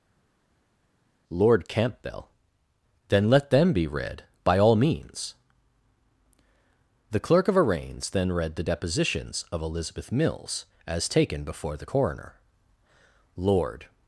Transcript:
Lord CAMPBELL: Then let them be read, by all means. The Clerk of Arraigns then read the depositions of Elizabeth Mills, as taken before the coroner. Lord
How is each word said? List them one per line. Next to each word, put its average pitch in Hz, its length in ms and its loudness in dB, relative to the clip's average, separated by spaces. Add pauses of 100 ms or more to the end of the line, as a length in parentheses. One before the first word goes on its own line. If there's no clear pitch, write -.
(1300)
Lord 98 380 4
CAMPBELL: - 640 -6 (760)
Then 101 220 4
let 139 200 4
them 151 220 4
be 85 160 0
read, 67 340 -8 (220)
by 90 160 4
all 110 160 8
means. 104 580 -2 (1800)
The 104 80 0
Clerk 180 280 4
of 190 80 2
Arraigns 69 540 0
then 92 220 0
read 82 240 -2
the 87 80 -4
depositions 82 920 -4
of 80 100 -6
Elizabeth 80 500 -6
Mills, 120 540 -4 (220)
as 82 200 -4
taken 73 360 -2
before 73 340 -8
the - 80 -14
coroner. 110 520 -4 (1000)
Lord 90 540 0 (180)